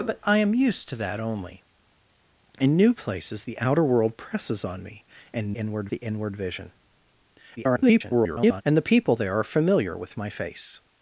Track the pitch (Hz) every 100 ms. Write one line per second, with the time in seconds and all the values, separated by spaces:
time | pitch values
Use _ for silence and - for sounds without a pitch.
0 | 233 - - 208 208 233 262 - - 117
1 | 98 104 113 107 90 95 _ _ _ _
2 | _ _ _ _ _ - 135 160 220 240
3 | - 95 - 107 - 110 123 147 151 120
4 | 110 - - 208 - 107 95 92 92 -
5 | _ - - 123 104 101 107 107 98 -
6 | 117 107 107 101 92 - 95 _ _ _
7 | _ _ _ _ - - 120 123 254 226
8 | - 120 104 76 - 92 147 156 151 240
9 | - 117 98 101 107 156 165 196 95 85
10 | 92 - 104 - 87 - - - _ _